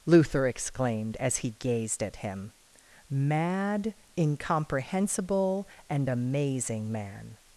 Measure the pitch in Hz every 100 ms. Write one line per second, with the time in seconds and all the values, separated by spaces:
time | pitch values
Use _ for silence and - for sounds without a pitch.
0 | - 170 151 143 131 - - - 127 110
1 | 110 110 127 - 131 107 131 117 110 -
2 | 101 - 107 98 101 - - - - -
3 | - 139 139 156 170 190 202 208 214 -
4 | - - 151 147 - 160 151 139 123 190
5 | 202 - 185 196 190 196 196 - - 143
6 | 131 123 123 139 143 131 - 113 107 110
7 | 101 104 113 110 -